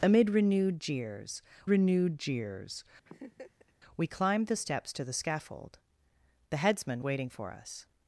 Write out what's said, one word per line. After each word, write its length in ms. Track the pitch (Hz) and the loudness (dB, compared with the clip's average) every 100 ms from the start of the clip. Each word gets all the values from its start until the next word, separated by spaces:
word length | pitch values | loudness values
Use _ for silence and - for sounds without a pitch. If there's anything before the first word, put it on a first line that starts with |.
Amid 280 | 190 220 208 | 6 6 6
renewed 480 | 214 202 196 190 165 | 4 4 4 2 0
jeers 640 | - 135 110 101 104 - - - - | -4 -4 -4 -8 -10 -14 -14 -10 2
renewed 520 | 196 190 180 180 151 | 4 6 4 2 0
jeers, 680 | - 127 104 98 101 - - - _ - 269 _ - _ _ _ - - | -4 -2 -4 -8 -10 -14 -16 -20 _ -18 -18 _ -20 _ _ _ -16 -6
we 120 | 165 | -6
climbed 400 | - 190 208 220 | 0 2 2 0
the 80 | 226 | -2
steps 360 | - 135 - | -2 -4 -4
to 100 | - | -8
the 80 | 127 | -6
scaffold. 680 | 127 - 156 - 78 - - _ _ _ _ _ _ _ | -4 -4 -4 -6 -14 -14 -20 _ _ _ _ _ _ _
The 60 | 147 | 2
headsman 480 | 185 214 - 120 | 2 2 -2 -4
waiting 240 | 139 135 127 | -2 -2 -4
for 240 | - 98 | -8 -10
us. 340 | 101 104 - - _ | -10 -16 -18 -20 _